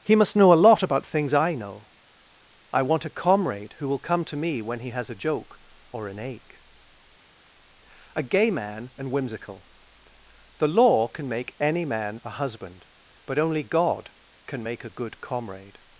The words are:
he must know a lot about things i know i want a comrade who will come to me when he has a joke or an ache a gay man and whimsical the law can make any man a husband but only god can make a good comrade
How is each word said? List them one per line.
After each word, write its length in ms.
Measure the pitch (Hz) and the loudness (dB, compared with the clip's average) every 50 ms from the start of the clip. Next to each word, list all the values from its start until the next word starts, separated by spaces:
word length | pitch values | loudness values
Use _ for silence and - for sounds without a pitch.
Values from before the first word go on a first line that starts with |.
| _ | _
he 120 | - 214 | 4 6
must 200 | 214 214 - - | 6 6 4 6
know 160 | 208 202 185 | 6 8 8
a 40 | 170 | 8
lot 260 | 160 180 220 220 - | 10 8 8 8 6
about 240 | 196 - 139 135 - | 2 0 0 -2 -2
things 280 | - - 151 147 135 143 | -2 -4 -4 -2 2 2
i 200 | 143 156 175 165 | 2 2 0 -2
know 340 | 123 104 101 104 107 107 - - _ _ _ _ _ _ _ _ - _ _ - - _ _ - | -6 -8 -10 -14 -16 -20 -20 -20 _ _ _ _ _ _ _ _ -20 _ _ -20 -20 _ _ -2
i 80 | 131 | -2
want 240 | 135 127 160 151 - | 2 2 0 0 -2
a 40 | - | -6
comrade 680 | - - - 175 190 208 190 139 104 101 104 107 - | -10 -2 2 4 4 4 4 -2 -2 -4 -8 -14 -10
who 100 | - 151 | -8 -4
will 120 | 135 139 131 | -4 -4 -4
come 260 | - - 175 175 165 | -2 -2 -2 -2 -2
to 120 | - - | -4 -6
me 240 | 143 156 170 151 117 | -4 -4 -4 -4 -4
when 180 | 107 110 120 120 | -4 -6 -8 -6
he 100 | 117 127 | -8 -8
has 200 | 113 127 120 - | -6 -6 -6 -6
a 60 | 117 | -10
joke 440 | 98 - 156 151 120 - - - - - - - - - - | -6 -4 -4 -4 -4 -6 -12 -20 -20 -20 -20 -20 -20 -20 -14
or 160 | - 113 107 | -10 -10 -8
an 120 | 98 98 104 | -8 -8 -8
ache 400 | 113 135 123 104 _ - - - - - - - - - - _ _ - - _ - - _ - - _ _ - _ _ - - - - - - - - - | -10 -10 -12 -12 _ -20 -20 -20 -20 -20 -20 -20 -20 -20 -20 _ _ -20 -20 _ -20 -20 _ -20 -20 _ _ -20 _ _ -20 -20 -20 -20 -20 -20 -20 -8 -8
a 80 | 160 | -8
gay 280 | 143 123 - 185 214 233 | -4 0 2 2 2 2
man 400 | 190 127 104 104 104 110 120 127 - | 0 -2 -4 -6 -10 -10 -12 -14 -10
and 140 | - 135 135 | -8 -6 -2
whimsical 560 | 127 139 135 120 107 101 - - 98 95 - - - - - _ _ _ - - - - - - - - - - _ - | -2 -2 -2 -2 -6 -10 -10 -14 -16 -16 -18 -20 -20 -20 -20 _ _ _ -20 -20 -20 -20 -20 -20 -20 -20 -20 -20 _ -2
the 80 | 160 | -2
law 400 | 147 165 214 254 233 147 113 113 | 2 4 4 6 6 6 4 0
can 220 | 120 - - 147 127 | -2 -4 -10 -8 -6
make 280 | 117 120 123 - - _ | -6 -6 -6 -8 -6 _
any 240 | 143 151 160 175 170 | 0 0 0 0 -2
man 360 | 147 117 110 107 104 107 117 - | -2 -4 -4 -4 -6 -8 -10 -12
a 60 | 117 | -12
husband 560 | 104 - 143 135 110 - 98 87 90 90 - _ _ - _ - - - - | -6 -6 -6 -6 -6 -10 -14 -14 -14 -20 -20 _ _ -20 _ -20 -20 -20 -10
but 120 | - 135 143 | -4 -2 0
only 240 | 156 165 160 156 | 0 0 -2 -4
god 480 | 135 104 - 160 175 160 101 107 110 - - - - _ - - - | -4 0 0 2 2 2 -2 -4 -8 -18 -20 -20 -20 _ -20 -20 -14
can 180 | - - 123 | -10 -10 -8
make 220 | 110 110 120 - - | -6 -6 -8 -8 -10
a 60 | 117 | -14
good 300 | - - 120 110 - - | -8 -8 -8 -8 -8 -14
comrade 600 | - - 127 123 117 104 95 95 98 101 - - - - - | -10 -8 -6 -6 -6 -8 -12 -14 -16 -20 -20 -20 -20 -20 -20